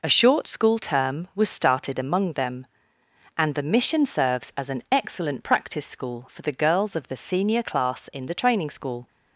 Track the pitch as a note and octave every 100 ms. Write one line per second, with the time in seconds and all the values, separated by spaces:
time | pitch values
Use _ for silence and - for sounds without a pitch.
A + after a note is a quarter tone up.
0 | D#3 - A#3+ D4+ - - A3 A3+ - C#3+
1 | C3 C#3+ F3+ F#3+ G#3+ - C#3+ C3 - C3+
2 | C3 F#3 F#3+ C#3 B2+ B2+ C3 _ _ _
3 | _ _ - - D#3 C#3+ C#3+ A3 - D#4
4 | C#4+ - C3 B2+ - - C3+ C3 - C#4
5 | - - D#3+ C3+ - B3 - D#3 - -
6 | B2+ A#2+ B2+ - - C3+ D3+ F3+ G#3 D#3+
7 | - C3 - F#3 G3+ A3+ A#3 C#3+ B2+ B2+
8 | - C#3 C3 F3 B3 A#3 D3 - C#3 A#2+
9 | B2 _ _